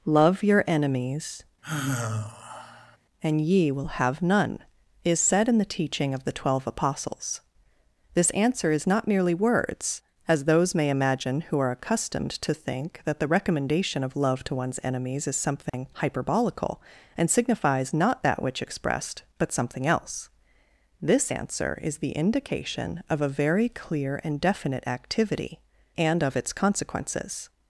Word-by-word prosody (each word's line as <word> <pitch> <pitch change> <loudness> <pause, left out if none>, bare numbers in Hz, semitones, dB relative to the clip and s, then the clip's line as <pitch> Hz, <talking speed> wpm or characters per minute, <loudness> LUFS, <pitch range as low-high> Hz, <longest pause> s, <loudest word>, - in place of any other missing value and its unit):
"Love 155 +5 +6
your 205 -2 +6
enemies, 140 -2 -1 1.8
and 155 -1 +2
ye 165 -2 +4
will 140 +3 -6
have 125 +5 +1
none," 195 +3 +3 0.4
is 170 -1 +3
said 200 +7 +6
in 235 -2 +5
the 205 - +3
teaching 145 -7 -2
of 130 0 -6
the - - -2
Twelve 135 -3 -1
Apostles. 140 +5 -3 0.7
This 175 0 +6
answer 225 -3 +2
is 150 -1 +1
not 215 +4 +2
merely 185 -4 +3
words, 225 +7 +1 0.3
as 160 -4 +3
those 170 +4 +4
may 150 -3 +3
imagine 135 +1 +1
who 160 -3 -2
are 130 -2 +2
accustomed 225 - -2
to 155 - -2
think 155 +1 -7
that 150 -2 -2
the 155 - 0
recommendation 155 -3 +1
of 130 +2 -6
love 130 -2 +1
to - - -5
one's 130 -1 -4
enemies 130 +3 -3
is 140 -1 -1
something 140 -3 -3
hyperbolical, - - -1 0.4
and 165 0 +3
signifies 200 - +2
not - - +2
that - - +1
which - - -2
expressed, - - -4 0.2
but - - 0
something - - -2
else. - - 0 0.7
This - - +4
answer 75 +4 -4
is 155 -1 -4
the - - -3
indication 190 - -2
of 160 -2 0
a 145 - +2
very 155 - +2
clear 140 - -4
and 150 -2 -4
definite 160 -8 0
activity, 165 - -2 0.4
and 165 -1 +2
of 135 -1 -1
its 125 - -1
consequences. 200 +1 -2
155 Hz, 145 wpm, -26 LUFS, 135-180 Hz, 1.8 s, Love